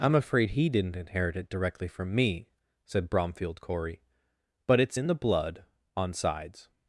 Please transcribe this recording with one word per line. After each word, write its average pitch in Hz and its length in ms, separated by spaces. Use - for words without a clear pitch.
"I'm 143 140
afraid 123 360
he 151 200
didn't 92 260
inherit 90 400
it 90 140
directly 92 400
from 95 260
me," 110 360
said 90 240
Bromfield 87 500
Corey; 85 400
"but 123 140
it's 127 180
in 135 140
the 175 80
blood, 85 520
on 92 160
sides." 80 560